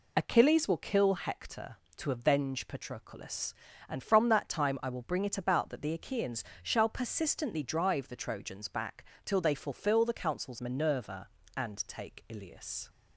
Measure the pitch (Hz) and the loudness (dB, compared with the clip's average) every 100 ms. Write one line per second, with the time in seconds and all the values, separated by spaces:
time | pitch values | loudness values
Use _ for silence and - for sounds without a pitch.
0 | _ - - 233 277 320 - 170 - 202 | _ -4 4 6 8 6 2 -2 2 4
1 | 196 185 - - - - - - _ - | 4 2 -4 -6 -10 -10 -10 -14 _ -6
2 | 147 120 120 143 135 131 - 131 - 113 | -4 2 4 4 2 -4 -6 -10 -8 -10
3 | - - - - - - - - - 135 | -10 -14 -10 -8 -8 -10 -20 -20 -8 -8
4 | - 220 240 220 - - 143 139 131 123 | 4 6 8 4 2 0 0 0 -4 -6
5 | 120 180 202 - 180 165 - - 151 165 | -2 -2 0 -2 2 2 2 -4 -4 -4
6 | - 262 139 117 - - - 240 220 - | -4 -2 -2 -4 -10 -12 -2 2 2 0
7 | 247 - 320 - 247 156 131 160 185 156 | -4 -2 -2 0 -2 -2 -2 0 2 0
8 | 123 127 - 104 - 98 104 117 110 - | -4 -8 -6 -6 -6 -10 -6 -4 -6 -8
9 | - - - 196 160 143 - - 208 226 | -20 -16 0 2 2 0 -4 -2 2 4
10 | 226 - 170 135 - 120 123 131 156 139 | 2 0 -2 -2 -8 -6 -4 0 0 0
11 | 113 95 95 _ - - 117 101 - - | -4 -10 -10 _ -12 -6 -6 -6 -10 -8
12 | 101 - - 110 95 65 - - - _ | -10 -14 -12 -12 -10 -14 -10 -10 -12 _
13 | _ | _